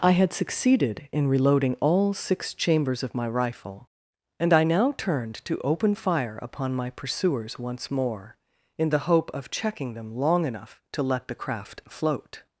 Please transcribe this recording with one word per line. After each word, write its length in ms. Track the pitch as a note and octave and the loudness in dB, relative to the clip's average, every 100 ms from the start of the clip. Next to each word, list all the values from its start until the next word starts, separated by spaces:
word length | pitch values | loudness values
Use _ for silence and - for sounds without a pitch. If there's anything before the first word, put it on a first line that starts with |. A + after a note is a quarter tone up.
I 80 | F3+ | 4
had 220 | F3+ F#3 | 4 4
succeeded 720 | - - - B3+ C4 B2+ G2+ - | 0 -6 0 4 4 2 -2 -4
in 160 | D3 C#3 | 0 2
reloading 500 | C3+ C3+ C#3+ C3 B2+ | 4 6 4 2 2
all 360 | D3 F3+ G3+ | 2 4 2
six 400 | G3 - F#3+ - | -2 -2 -2 -2
chambers 480 | - - D#3 C3 B2+ | -4 2 2 2 -2
of 100 | B2+ | -4
my 160 | B2 A#2 | -4 -2
rifle, 580 | A#2+ B2 - G2+ G2 - _ _ _ _ _ | 0 -2 -4 -12 -14 -18 _ _ _ _ _
and 120 | E3+ | 4
I 120 | D#3+ | 6
now 320 | D#3+ E3+ C4 C#4 | 6 4 2 0
turned 380 | - C#3+ A2+ A2+ | -2 -2 -2 -8
to 160 | - - | -6 -2
open 320 | C3+ E3 G#3 | 0 2 2
fire 460 | G3+ F#3+ E3 A#2+ G#2+ | 0 0 0 -2 -6
upon 320 | - - C3 | -10 -4 -2
my 160 | B2+ B2 | -2 -4
pursuers 720 | - C3+ - F#3 C3 A2 - | -8 -10 -2 0 0 -6 -8
once 320 | B2 B2 - | -8 -8 -4
more, 440 | C3+ B2+ G#2 G#2 - _ _ _ - | -2 -2 -4 -10 -20 _ _ _ -2
in 100 | D#3+ | 0
the 160 | C#3+ | 0
hope 240 | D3 E3 - | 4 2 2
of 200 | C#3 - | -10 -8
checking 420 | - G#3+ - C3 | -4 -4 -4 -8
them 220 | A2+ A2 | -6 -8
long 320 | A#2 C#3+ F3 D#3 | -2 2 2 0
enough 340 | A2 A2+ - _ | -4 -12 -20 _
to 100 | - | -4
let 240 | C3 B2+ - | -2 -2 -4
the 80 | |
craft 480 | A#2+ - A2+ G2+ - - | -8 -6 -6 -8 -18 -20
float. 540 | - D#3 B2+ _ - _ _ | -4 -2 -2 _ -20 _ _